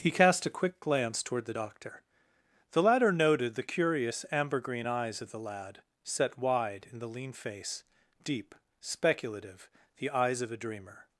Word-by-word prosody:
He 170 - +4
cast 180 +2 +7
a - - 0
quick 185 0 -2
glance 130 -9 +1
toward 120 -2 -4
the 115 - -6
Doctor; 110 -2 -8 0.7
the 165 - +5
latter 230 -1 +7
noted 155 -9 +4
the 130 - -3
curious 150 -10 0
amber 145 -2 +1
green 120 -2 -5
eyes 120 -2 -2
of - - -12
the 115 - -10
lad, 100 -2 -10 0.2
set - - 0
wide 120 -6 0
in 120 - -13
the 120 0 -8
lean 125 +3 -9
face, 100 -5 -7 0.4
deep, - - -5 0.2
speculative, 100 -3 -2 0.3
the 135 - -4
eyes 125 -2 +2
of 120 -2 -5
a 115 - -7
dreamer. 110 -5 -10
120 Hz, 170 wpm, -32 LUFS, 110-150 Hz, 0.7 s, cast